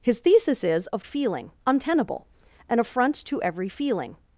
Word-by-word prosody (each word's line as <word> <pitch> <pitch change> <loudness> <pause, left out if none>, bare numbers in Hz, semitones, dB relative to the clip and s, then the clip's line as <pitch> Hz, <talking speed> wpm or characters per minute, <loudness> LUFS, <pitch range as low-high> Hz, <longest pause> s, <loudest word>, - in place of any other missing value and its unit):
His 240 -2 +3
thesis 350 - +5
is, 170 0 +1
of 225 -4 -7
feeling, 285 +4 -5
untenable 275 +5 0 0.4
an 235 - +1
affront 250 +4 +1
to 285 - -5
every 180 +2 -3
feeling. 285 +8 -4
250 Hz, 150 wpm, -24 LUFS, 195-285 Hz, 0.4 s, thesis